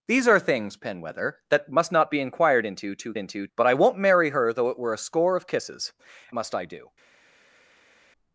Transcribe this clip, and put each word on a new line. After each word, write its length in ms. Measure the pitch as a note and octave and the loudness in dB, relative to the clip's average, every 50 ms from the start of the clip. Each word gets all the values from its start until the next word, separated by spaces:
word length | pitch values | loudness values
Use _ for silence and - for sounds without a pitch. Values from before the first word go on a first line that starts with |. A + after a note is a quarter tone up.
| _ | _
These 200 | - A3+ C4+ A#3+ | 0 0 2 6
are 120 | A#3+ G#3+ F3+ | 6 4 4
things, 380 | - - C#3+ A#2 G#2+ G2+ - | 4 0 -2 -2 -2 -8 -12
Penwether, 640 | _ - A#2+ G2 F2 E2 D#2 - E2+ G2+ C3+ - _ _ _ | _ -10 -10 -8 -8 -10 -10 -8 -6 -6 -6 -6 _ _ _
that 200 | D3 C#3+ - - | 0 0 0 0
must 220 | B2+ D#3+ E3+ E3+ | 0 0 0 2
not 180 | F3+ D#3+ D3+ - | 2 2 2 2
be 120 | D3+ C#3+ | 0 -4
inquired 440 | C3+ B2+ - - E3 D#3 C3+ A#2+ A2 | -4 -4 0 2 2 4 4 2 0
into 300 | G#2 F#2+ F2+ - G2+ G2 | -2 -8 -8 -10 -10 -10
too 180 | - - A#2+ G#2 | -8 -10 -10 -8
into. 300 | A2 G2 F2+ - G#2 G2 - _ | -8 -10 -8 -10 -10 -10 -8 _
But 120 | - A#2 | 2 4
I 60 | B2 B2+ | 4 6
won't 240 | C#3 F#3 A#3 F3 | 6 4 4 4
marry 320 | F#3 G3 G3 F#3 F3+ E3 D3 | 2 2 4 4 4 2 2
her 200 | C3+ C#3+ A#2+ A2+ | 0 0 0 0
though 180 | A#2 B2 A#2+ B2 | 0 0 -2 -2
it 100 | B2+ - | -2 -4
were 140 | B2 A#2 A2 | -4 -4 -4
a 40 | |
score 400 | G#2 - - - E3 E3+ F3+ F#3 | -6 -8 -4 -2 0 2 2 0
of 100 | F3+ - | -2 -4
kisses. 460 | - - B2 - - C2+ A#1+ - - _ _ _ - - - - - | -4 -4 -4 -4 -6 -10 -10 -12 -12 _ _ _ -20 -20 -20 -20 -10
Must 220 | A#2+ A#2 A2 - - | -8 -8 -6 -6 -6
I 80 | G2+ F#2 | -8 -6
do?" 260 | F2 F2+ D2 B1 - _ _ _ _ _ _ _ _ _ _ _ _ _ _ _ _ _ _ _ _ _ _ _ _ _ _ _ _ | -8 -14 -18 -18 -20 _ _ _ _ _ _ _ _ _ _ _ _ _ _ _ _ _ _ _ _ _ _ _ _ _ _ _ _